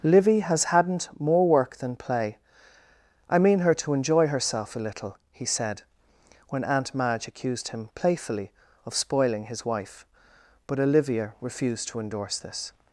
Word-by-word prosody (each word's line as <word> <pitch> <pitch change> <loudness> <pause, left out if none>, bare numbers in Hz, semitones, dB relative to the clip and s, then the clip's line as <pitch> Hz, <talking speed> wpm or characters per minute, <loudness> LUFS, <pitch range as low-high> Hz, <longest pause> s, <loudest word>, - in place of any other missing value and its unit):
"Livy 195 +7 +7
has 165 -5 +2
hadn't 175 0 +3
more 165 +5 +4
work 140 -6 +4
than 125 -2 -6
play. 115 -4 -3 0.9
I 175 - +5
mean 195 +2 +6
her 170 -2 +5
to 150 - -2
enjoy 160 +4 +4
herself 120 -6 -2
a - - -5
little," 110 -2 -8
he - - -11
said - - -1 0.7
when 135 -2 -3
Aunt 135 -3 0
Madge 120 -4 -1
accused 125 -2 -5
him 115 -2 -10
playfully 115 - -2 0.3
of - - -10
spoiling 125 -6 +1
his 110 -2 -9
wife, 105 -4 -5 0.6
but 140 - -4
Olivia 135 -6 +2
refused 125 -1 -4
to 115 - -8
endorse 105 -2 -5
this. - - -8
130 Hz, 155 wpm, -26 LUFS, 115-160 Hz, 0.9 s, Livy